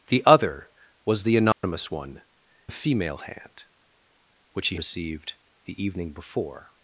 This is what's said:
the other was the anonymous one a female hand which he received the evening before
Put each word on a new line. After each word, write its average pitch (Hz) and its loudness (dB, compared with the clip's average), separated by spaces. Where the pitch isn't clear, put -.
the 127 2
other 104 6
was 107 2
the 113 4
anonymous 110 2
one 67 -10
a - -16
female 90 -2
hand - -18
which - -4
he 90 -6
received 80 -6
the - -12
evening 90 -6
before 73 -10